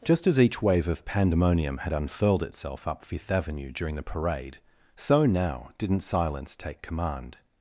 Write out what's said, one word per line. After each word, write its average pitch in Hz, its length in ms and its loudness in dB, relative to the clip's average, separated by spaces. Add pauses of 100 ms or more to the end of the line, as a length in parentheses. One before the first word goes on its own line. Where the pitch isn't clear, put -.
Just 170 220 2
as 151 140 4
each 120 240 4
wave 90 240 4
of 82 180 -2
pandemonium 85 720 2
had 80 140 -4
unfurled 78 500 0
itself - 460 -8
up 76 160 -8
Fifth - 260 -10
Avenue 76 400 -2
during 76 260 -6
the 73 60 -6
parade, 73 560 -4 (380)
so 151 300 2
now 90 500 0
didn't 98 240 0
silence 76 540 -4
take - 300 -12
command. 73 540 -6 (240)